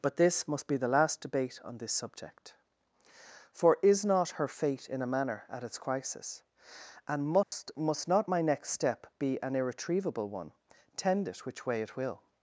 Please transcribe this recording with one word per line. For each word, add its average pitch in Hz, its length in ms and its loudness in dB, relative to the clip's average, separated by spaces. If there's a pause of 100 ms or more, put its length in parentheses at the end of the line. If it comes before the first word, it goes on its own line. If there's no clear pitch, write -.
But 139 140 0
this 170 320 4
must 147 200 -4
be 143 100 0
the 127 100 0
last 143 340 4
debate 131 420 -4
on 120 140 -12
this 113 160 -6
subject; - 600 -10 (960)
for 165 320 6
is 202 220 6
not 190 260 2
her 147 160 -2
fate 139 420 -2
in 131 120 -4
a 123 60 -2
manner 127 420 -2
at 120 140 -8
its 117 140 -10
crisis? - 680 -6 (640)
And 147 200 -2
must - 480 0
must 156 320 -2
not 190 220 4
my 180 140 2
next 156 300 0
step - 360 -2 (120)
be 135 240 0
an 131 120 -2
irretrievable 131 760 -2
one, 90 240 -8 (440)
tend 196 300 0
it - 180 -10
which - 200 -10
way 117 160 0
it - 160 -6
will? 127 260 -4 (200)